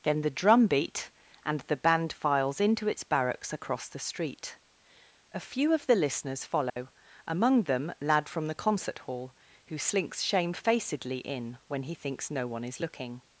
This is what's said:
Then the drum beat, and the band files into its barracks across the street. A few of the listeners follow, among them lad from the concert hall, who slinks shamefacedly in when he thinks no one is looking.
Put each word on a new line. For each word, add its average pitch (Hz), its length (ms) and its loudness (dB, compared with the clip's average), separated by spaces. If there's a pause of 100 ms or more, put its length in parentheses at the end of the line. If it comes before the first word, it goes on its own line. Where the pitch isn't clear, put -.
Then 151 180 2
the 151 80 0
drum 208 380 6
beat, - 440 0 (340)
and 151 160 -2
the - 140 0
band 165 380 2
files 139 460 2
into 214 280 2
its - 160 -4
barracks - 500 0
across - 360 -6
the 147 100 -12
street. - 580 -8 (760)
A 185 60 -6
few 285 340 2
of 302 140 0
the 247 80 8
listeners 139 500 -2
follow, 127 440 -2 (380)
among 226 360 4
them 139 380 0
lad 151 260 2
from 156 200 -4
the 156 80 -4
concert - 440 -2
hall, 127 340 -8 (340)
who 156 100 -8
slinks - 440 -2
shamefacedly 170 960 0
in 123 380 -6 (100)
when 139 160 -4
he 143 100 -8
thinks - 360 -6
no 131 180 -2
one 117 160 -6
is 120 160 -8
looking. 123 420 -8 (180)